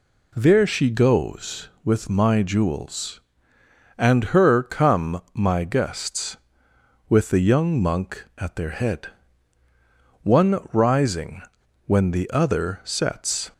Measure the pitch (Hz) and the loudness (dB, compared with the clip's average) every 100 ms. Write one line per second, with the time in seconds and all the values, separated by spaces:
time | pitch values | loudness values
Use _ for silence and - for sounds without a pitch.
0 | _ _ _ - 135 208 202 - 131 113 | _ _ _ 0 4 4 2 0 -2 4
1 | 123 107 58 - - - - _ - 110 | 4 4 0 -10 -14 -14 -16 _ -2 -2
2 | - 98 110 110 92 101 101 71 - - | -2 0 2 2 0 0 0 -4 -10 -12
3 | - - _ _ _ _ _ _ _ - | -12 -14 _ _ _ _ _ _ _ 0
4 | 117 127 107 185 180 120 - - 151 98 | 2 2 2 4 4 4 -2 0 2 2
5 | 80 87 _ - 98 90 85 131 95 - | -2 -8 _ -2 0 0 -2 -4 -4 -8
6 | - - - - _ _ _ _ _ _ | -10 -10 -12 -14 _ _ _ _ _ _
7 | _ 110 - 95 92 135 165 156 85 87 | _ 0 2 0 2 2 0 0 0 -2
8 | 92 - - - 90 - 80 - 123 85 | -6 -12 -18 -12 -10 -8 -10 -4 -4 -4
9 | - _ _ _ _ _ _ _ _ _ | -12 _ _ _ _ _ _ _ _ _
10 | _ _ 101 127 190 196 - 110 113 135 | _ _ 2 4 4 0 -2 0 2 2
11 | 135 85 78 87 - _ _ _ - 101 | 0 -2 -10 -14 -20 _ _ _ 0 2
12 | 92 90 92 131 160 85 85 95 - - | 2 -2 -2 -2 0 0 -2 -6 -10 -4
13 | 160 - - - - | -4 -4 -8 -8 -8